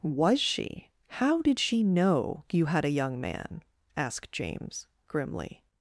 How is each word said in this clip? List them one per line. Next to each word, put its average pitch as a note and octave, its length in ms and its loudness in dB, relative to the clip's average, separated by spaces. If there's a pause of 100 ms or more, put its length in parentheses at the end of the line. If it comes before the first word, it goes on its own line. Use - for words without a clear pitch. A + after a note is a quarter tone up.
"Was D#3 380 4
she? - 480 -4 (180)
How D#4 360 0
did C#4 160 4
she A3+ 240 2
know F3 680 4
you E3+ 140 4
had D3+ 200 0
a D3 120 0
young C3 240 -2
man?" - 400 -8 (340)
asked - 360 -6
James, - 560 -8 (200)
grimly. - 560 -6 (180)